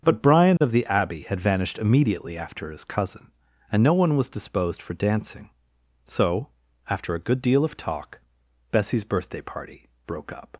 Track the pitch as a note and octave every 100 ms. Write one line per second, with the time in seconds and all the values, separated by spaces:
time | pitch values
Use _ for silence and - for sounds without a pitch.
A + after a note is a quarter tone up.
0 | - A2 C#3+ D#3+ F3+ F3+ C#3 A#2 - G2
1 | F#2+ D#2+ - F#2+ F#2+ F#2+ F2+ - G#2+ C3
2 | C3 F2+ - E2 D#2+ - D#2+ D#2 - -
3 | F#2+ - - _ _ _ _ G#2+ B2 F3+
4 | F3 C#3+ B2 G#2 - G2 F2 E2 - F2
5 | G#2 G#2+ - - - _ _ _ _ _
6 | - - F#2 F2+ D3 _ _ _ - G2
7 | - E2 - C3 B2+ C3+ D#3 - - D#2
8 | - - _ _ _ _ _ A2 G#2 A#2
9 | - F#2+ - - - - C#2+ - _ _
10 | - D#2+ - - -